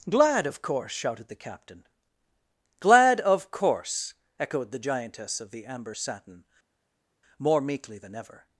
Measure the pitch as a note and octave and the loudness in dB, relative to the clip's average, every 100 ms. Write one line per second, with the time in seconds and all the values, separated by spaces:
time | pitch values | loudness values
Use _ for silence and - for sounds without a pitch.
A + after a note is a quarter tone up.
0 | - A3 D4+ C4 C#3+ - - C3+ G#2+ - | 0 4 4 4 -2 -6 -4 -4 -4 -6
1 | C3 A2+ A2+ G#2 B2 F#2 - F2 _ _ | -6 -6 -14 -14 -14 -14 -18 -20 _ _
2 | _ _ _ _ _ _ _ _ F#3 A#3+ | _ _ _ _ _ _ _ _ 8 8
3 | B3+ B3 G3+ F#3+ - - F#3+ G2 - - | 8 4 2 2 0 0 2 2 -4 -10
4 | - - _ _ D3 D3 A2+ B2 C3 C3 | -10 -16 _ _ -4 -4 -6 -6 -4 -4
5 | A#2 - G#2 - G#2+ A#2 G#2+ B2+ A2+ G#2+ | -6 -12 -10 -10 -10 -14 -12 -12 -12 -10
6 | - G2+ - F2+ _ _ _ _ _ _ | -8 -10 -14 -20 _ _ _ _ _ _
7 | _ _ _ _ C#3+ D#3 C#3 C#3+ - G#2 | _ _ _ _ 2 2 0 -6 -8 -16
8 | G2+ G#2+ A2 - _ | -12 -14 -14 -20 _